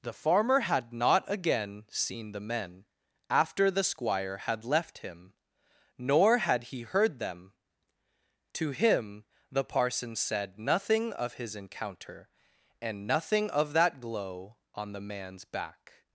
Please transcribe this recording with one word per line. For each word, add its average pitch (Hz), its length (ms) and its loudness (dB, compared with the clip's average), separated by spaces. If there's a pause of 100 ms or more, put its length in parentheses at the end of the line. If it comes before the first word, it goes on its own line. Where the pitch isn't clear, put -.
The 113 100 -4
farmer 220 480 4
had 135 300 0
not 123 360 4
again 113 600 -2
seen - 420 -6
the 101 80 -6
men, 101 460 -6 (440)
after 160 400 4
the 185 140 0
Squire 98 540 -2
had 113 280 -4
left 151 340 -2
him, 90 340 -12 (640)
nor 165 420 6
had 135 260 2
he 123 160 -8
heard 170 380 0
them. 92 340 -8 (1000)
To 156 180 -2
him 127 540 2 (260)
the 135 120 2
parson 123 520 0
said 101 420 -2
nothing 196 560 0
of 120 220 -4
his 113 200 -8
encounter, 98 720 -10 (520)
and 104 240 -6
nothing 165 460 0
of 147 220 0
that 165 260 2
glow 101 580 -6 (160)
on 104 200 -6
the 101 80 -6
man's 98 440 -8
back. - 580 -10 (120)